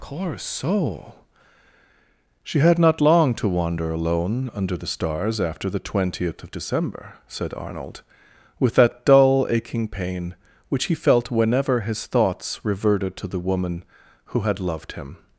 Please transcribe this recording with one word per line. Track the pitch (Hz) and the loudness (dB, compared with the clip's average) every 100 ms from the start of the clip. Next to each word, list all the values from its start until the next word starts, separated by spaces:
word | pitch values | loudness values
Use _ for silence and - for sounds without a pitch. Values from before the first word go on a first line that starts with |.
Poor | - 156 190 | -10 -6 -6
soul! | 110 - - 135 202 139 71 - - _ _ _ _ _ _ _ _ _ _ _ _ | -6 -8 -6 -2 0 -2 -4 -12 -20 _ _ _ _ _ _ _ _ _ _ _ _
She | - 147 | -4 2
had | 165 170 | 4 6
not | 165 156 | 4 4
long | 147 170 147 | 4 6 4
to | 117 107 | 2 0
wander | 90 85 82 82 | 0 0 -2 -2
alone | 80 82 85 87 120 131 | -2 0 0 0 -2 -4
under | 104 92 | -4 -4
the | 87 87 | -4 -6
stars | - 82 78 101 107 | -4 -4 -2 -2 0
after | 85 80 98 | -2 -2 -4
the | 92 | -4
twentieth | - 101 92 - 87 - | -2 -2 -2 -2 -4 -4
of | - | -12
December," | 87 - 139 160 - 101 - _ | -10 -4 -2 -4 -8 -18 -20 _
said | - 85 | -8 -6
Arnold, | - 85 85 69 - _ _ _ _ _ _ | -6 -8 -8 -10 -14 _ _ _ _ _ _
with | 123 - | 2 6
that | 120 - | 4 4
dull | - 139 135 135 - | 6 8 8 4 2
aching | 117 - 117 110 | -2 -2 -6 -4
pain | - 92 90 87 - _ _ _ | -4 -4 -4 -8 -10 _ _ _
which | 135 - | -4 -2
he | |
felt | 165 - 120 - | 0 4 2 2
whenever | 117 113 123 139 123 | 0 2 2 0 -2
his | 104 107 - | -2 -6 -2
thoughts | 127 101 90 - - | 0 2 0 -10 -6
reverted | 110 98 107 101 95 - | -4 0 2 2 -2 -6
to | 92 | -6
the | 90 | -4
woman | 90 92 90 85 - _ _ _ | -2 -2 -2 -6 -10 _ _ _
who | _ 120 | _ -4
had | 104 92 | -2 -2
loved | 92 80 - | -2 -4 -8
him. | - 69 82 _ | -12 -12 -16 _